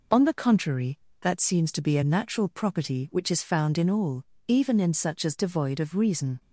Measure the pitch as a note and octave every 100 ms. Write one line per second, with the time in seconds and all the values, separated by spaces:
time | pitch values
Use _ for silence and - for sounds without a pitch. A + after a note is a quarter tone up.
0 | _ A#3 C#4 - B3 G#3+ D#3 B2+ B2 C#3
1 | - - - - - F3+ D#3+ - D3+ D3
2 | C#3+ F3 - - G3 - G#3 F3 D3 B2+
3 | C3+ F3+ - F3 - E3 D3+ D3+ F3 G#3
4 | F3 B2+ - - - B3+ C4+ A3 F3 D#3+
5 | E3 D#3+ D#3+ - F#3+ F3 C3+ C#3 D3+ F#3
6 | A3 E3+ C3+ B2+ _